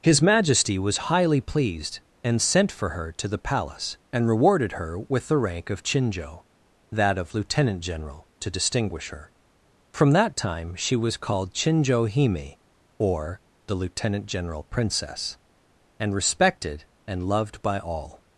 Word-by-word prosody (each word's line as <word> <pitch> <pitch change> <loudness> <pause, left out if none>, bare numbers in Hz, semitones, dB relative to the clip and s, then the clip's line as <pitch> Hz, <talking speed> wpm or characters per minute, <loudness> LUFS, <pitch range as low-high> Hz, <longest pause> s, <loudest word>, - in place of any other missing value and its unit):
His 165 -3 +8
Majesty 160 - +5
was 100 - -1
highly 165 -5 +4
pleased, 100 - -3 0.2
and 115 -1 +1
sent 190 - +5
for 105 - -4
her 80 0 -7
to - - -3
the - - -3
Palace - - -4
and 120 -1 +1
rewarded 135 - +4
her 85 -1 -7
with 130 +2 -3
the 155 - +3
rank 90 -10 -3
of 100 -2 -5
Chinjo, 90 - -2 0.5
that 100 -3 +2
of 85 +1 -8
Lieutenant 110 - 0
General, 80 -4 -9
to - - -4
distinguish 95 - -1
her. - - -16 0.6
From 145 -3 +5
that 210 +7 +4
time 85 +1 -4
she 130 - 0
was 115 -1 0
called 95 -1 -3
Chinjo 135 -8 +3
hime, 100 - 0 0.4
or 90 -2 -2 0.3
the 100 - -2
Lieutenant 100 +3 -3
General 85 -7 -6
Princess, 110 -6 -3 0.6
and 105 -2 -2
respected 100 - +2 0.2
and 90 -1 -6
loved 105 +1 -2
by 100 -2 -1
all. 80 -6 -9
100 Hz, 150 wpm, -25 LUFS, 90-130 Hz, 0.6 s, His